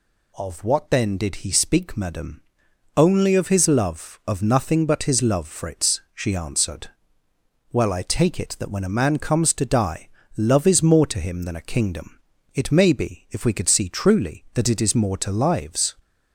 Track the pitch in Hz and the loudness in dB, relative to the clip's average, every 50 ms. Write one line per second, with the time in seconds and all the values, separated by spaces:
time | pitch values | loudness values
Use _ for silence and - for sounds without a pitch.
0 | _ _ _ _ _ _ _ - 101 95 87 - - 107 135 156 - _ - 131 | _ _ _ _ _ _ _ -10 -10 -10 -10 -8 -2 0 0 0 2 _ 2 2
1 | 113 104 98 90 107 98 - - - 98 85 - - - - 170 180 - - 107 | 2 0 0 -2 -2 -4 -4 -6 -8 -2 -2 -2 0 2 0 0 0 -2 -8 -6
2 | 92 87 82 82 82 82 80 - _ _ _ _ _ _ _ _ _ _ _ 143 | -6 -6 -6 -8 -10 -10 -12 -16 _ _ _ _ _ _ _ _ _ _ _ 4
3 | 151 180 190 196 196 190 190 190 180 - 190 185 - - 147 127 104 87 82 - | 4 6 6 4 2 4 2 2 2 2 2 2 4 4 2 2 2 -2 -4 -8
4 | - - - _ _ - 107 87 104 107 123 135 - - 160 160 160 147 151 - | -14 -18 -20 _ _ -4 -4 -2 2 2 2 2 2 0 0 0 2 0 0 -2
5 | - - 135 123 127 113 101 87 80 78 - - - 85 - _ - - - - | 0 -2 0 2 2 0 0 0 -4 -8 -12 -12 -12 -12 -8 _ -2 -2 -2 -4
6 | _ _ _ - - 107 98 90 82 71 73 - - - 76 - - - _ _ | _ _ _ -6 -4 -4 -2 -4 -6 -6 -4 -4 -4 -4 -6 -14 -16 -18 _ _
7 | _ _ _ _ _ _ _ _ _ _ _ _ _ _ - 120 117 104 92 92 | _ _ _ _ _ _ _ _ _ _ _ _ _ _ 0 0 0 0 0 -4
8 | - - - - 170 180 - - 95 - - - - - 104 98 95 90 98 117 | -4 -4 0 0 0 0 0 -4 -10 -10 -10 -10 -10 -8 -6 -6 -6 -4 -2 0
9 | 131 143 151 143 - - 156 160 165 - - - 147 120 139 123 107 85 82 - | 0 0 0 -2 -2 -2 0 0 0 0 0 -2 -2 0 2 0 0 0 -4 -8
10 | - - - _ _ _ - - 107 110 131 147 147 190 185 - 156 160 160 160 | -14 -20 -20 _ _ _ -6 -2 2 2 2 4 4 4 2 4 4 6 6 6
11 | 147 - - - 82 95 87 87 90 87 85 82 - - - 127 110 98 85 82 | 4 2 -2 -6 -6 -6 -6 -6 -8 -8 -8 -10 -10 -4 -2 0 0 0 -2 -6
12 | 78 - - _ _ _ _ _ _ _ _ 139 135 - 143 165 196 185 143 - | -12 -14 -20 _ _ _ _ _ _ _ _ -6 -2 2 4 6 6 4 4 2
13 | 92 82 - - _ _ - - - 123 104 - 92 - - - 104 90 - - | -2 -8 -8 -16 _ _ -12 -2 -2 -2 0 0 0 0 0 0 0 -4 -6 2
14 | - 190 220 190 110 78 - - - - _ 123 110 120 117 - 117 101 - 120 | 4 4 4 4 0 -4 -8 -14 -20 -6 _ -2 0 0 0 2 0 0 2 2
15 | 107 98 95 - - 104 98 107 131 165 175 107 76 76 - - - - - - | 0 0 -2 -4 -4 -4 -2 0 0 0 0 -2 -4 -8 -6 -4 -4 -4 -6 -12
16 | _ _ _ _ _ _ | _ _ _ _ _ _